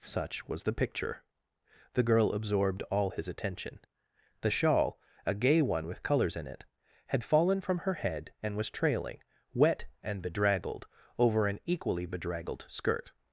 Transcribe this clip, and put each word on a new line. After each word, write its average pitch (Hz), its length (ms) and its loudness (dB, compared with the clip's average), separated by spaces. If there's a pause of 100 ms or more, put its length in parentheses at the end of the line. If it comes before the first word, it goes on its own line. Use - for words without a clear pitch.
Such - 460 -6
was - 160 -4
the 110 100 -2
picture. - 500 -4 (680)
The 123 100 2
girl 113 300 4
absorbed 101 500 0
all 101 280 0
his - 160 -6
attention. - 520 -6 (640)
The 110 80 2
shawl 107 500 2 (280)
a 101 80 0
gay 131 260 4
one 85 260 0
with 85 180 -8
colors 110 340 0
in 78 100 -6
it - 160 -10 (440)
had - 140 0
fallen 175 380 4
from 180 200 -2
her 180 160 -2
head 78 360 -4 (100)
and 107 140 -4
was 107 140 -2
trailing, 92 520 -2 (320)
wet 147 340 4 (140)
and 101 200 -6
bedraggled, 90 640 0 (300)
over 110 300 4
an 101 180 -2
equally 101 400 -2
bedraggled 85 640 -6
skirt. - 420 -4 (220)